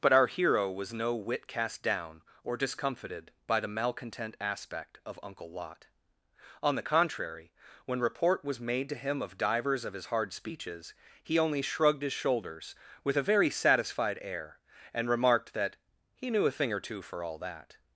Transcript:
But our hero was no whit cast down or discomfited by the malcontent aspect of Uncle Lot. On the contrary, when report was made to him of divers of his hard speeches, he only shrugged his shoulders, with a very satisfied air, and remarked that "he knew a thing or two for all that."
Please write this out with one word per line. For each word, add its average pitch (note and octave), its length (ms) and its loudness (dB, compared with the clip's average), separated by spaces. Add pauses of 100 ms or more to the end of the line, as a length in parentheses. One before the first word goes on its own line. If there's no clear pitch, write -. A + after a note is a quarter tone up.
But C3+ 120 6
our C3 120 10
hero A#2+ 460 2
was G2 200 -6
no A#2 240 -2
whit A2+ 300 -4
cast - 380 -6
down E2+ 400 -4 (200)
or A#2+ 140 -4
discomfited A2+ 760 -4 (140)
by A2+ 140 2
the G#2+ 80 -2
malcontent A2+ 760 -4
aspect G2 640 -6
of G2+ 160 -10
Uncle F2 300 -12
Lot. E2+ 340 -10 (800)
On D3 120 2
the A#2 60 -2
contrary, F2 720 -2 (320)
when B2 160 0
report E3 420 2
was C#3 160 -4
made B2 300 -2
to C#3+ 60 -4
him C#3+ 260 -2
of G2 160 -6
divers A#2+ 480 0
of G2+ 80 -4
his F#2 140 -8
hard A2 260 0
speeches, F2 600 -8 (300)
he D#3+ 160 2
only D3+ 220 2
shrugged D3 400 4
his C#3 120 -2
shoulders, F2+ 600 -2 (280)
with C#3 140 2
a C#3+ 60 2
very G3 260 4
satisfied A#2+ 720 2
air, E2+ 380 -8 (320)
and A#2 160 -2
remarked A#2+ 460 4
that G2+ 220 -2 (400)
"he B3+ 160 -6
knew G#3 160 2
a C3+ 40 4
thing B2 220 -2
or G2+ 60 -2
two G2 240 -8
for F2 200 -8
all D#2+ 140 -6
that." E2+ 400 -10 (180)